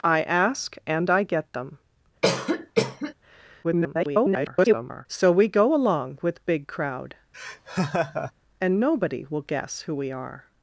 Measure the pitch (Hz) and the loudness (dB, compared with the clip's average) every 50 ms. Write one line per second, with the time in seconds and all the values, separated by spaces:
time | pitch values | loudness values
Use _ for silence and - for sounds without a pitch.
0 | - 170 160 160 - - 165 175 185 226 277 - - - - - _ - 156 160 | 4 4 2 2 2 2 2 2 2 2 0 -2 -8 -10 -12 -10 _ -2 0 0
1 | 175 180 180 190 208 - 180 156 - _ - 120 127 143 151 - _ _ _ _ | 2 4 4 2 2 2 0 -2 -2 _ -8 -8 -8 -8 -14 -20 _ _ _ _
2 | _ _ _ _ - - - - - - 359 - - _ _ 453 - - - - | _ _ _ _ 2 2 2 0 -2 -4 -4 -4 -4 _ _ 0 0 0 -6 -10
3 | 285 294 - _ _ _ - - - - - - - 165 165 170 165 151 143 - | -10 -10 -10 _ _ _ -20 -20 -20 -20 -20 -6 -2 0 0 2 0 0 -2 -4
4 | - 147 143 208 247 196 190 - - - - - 190 233 214 113 123 135 131 - | -2 -2 -2 0 0 0 0 0 -2 -2 2 2 4 4 4 2 0 -10 -12 -14
5 | - _ - - - 180 175 185 214 214 - 202 208 262 320 294 262 214 175 147 | -12 _ -2 4 4 6 6 6 4 4 4 4 4 6 4 4 2 2 2 0
6 | 127 131 135 - - 170 170 - _ - 170 151 143 - - - 151 139 127 131 | -2 -6 -8 -4 -4 -4 -4 -2 _ -2 -2 -2 -2 -8 -8 -6 -6 -6 -6 -8
7 | 131 131 - _ _ _ _ - - - - _ _ - - 190 175 - - 175 | -10 -12 -16 _ _ _ _ -18 -18 -18 -18 _ _ -8 -2 -2 -2 0 0 -2
8 | 160 147 - - 82 - _ _ _ _ _ _ 185 185 185 202 240 294 330 240 | -2 -2 -4 -6 -6 -6 _ _ _ _ _ _ 0 2 2 4 2 2 2 2
9 | 190 147 131 117 - 139 151 151 143 - 151 139 135 139 - - - - 156 139 | 0 -2 -2 -6 -8 -6 -8 -8 -4 -4 -4 -4 -4 -8 -12 -12 -8 -6 -6 -4
10 | 139 131 131 131 131 131 131 131 _ _ _ _ | -4 -6 -6 -8 -10 -10 -12 -16 _ _ _ _